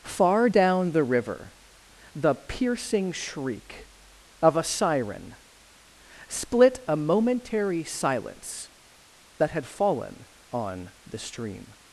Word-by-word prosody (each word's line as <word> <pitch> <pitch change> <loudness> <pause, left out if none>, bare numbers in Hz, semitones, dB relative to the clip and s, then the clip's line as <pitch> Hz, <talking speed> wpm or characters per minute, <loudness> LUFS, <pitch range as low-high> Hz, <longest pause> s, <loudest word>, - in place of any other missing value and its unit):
Far 205 +6 +4
down 185 -5 +4
the 160 -1 +4
river 125 -4 -2 0.6
the - - +2
piercing 240 -7 -2
shriek 135 -8 -8 0.5
of 160 0 +6
a 165 - +2
siren 140 - -1 0.9
split 255 +1 +4
a 150 - +1
momentary 205 +1 0
silence - - -4 0.7
that 155 -1 +1
had 155 -3 -5
fallen 200 +7 -2 0.3
on 95 -6 -7 0.2
the 110 - -11
stream. 110 -3 -11
165 Hz, 100 wpm, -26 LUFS, 130-215 Hz, 0.9 s, of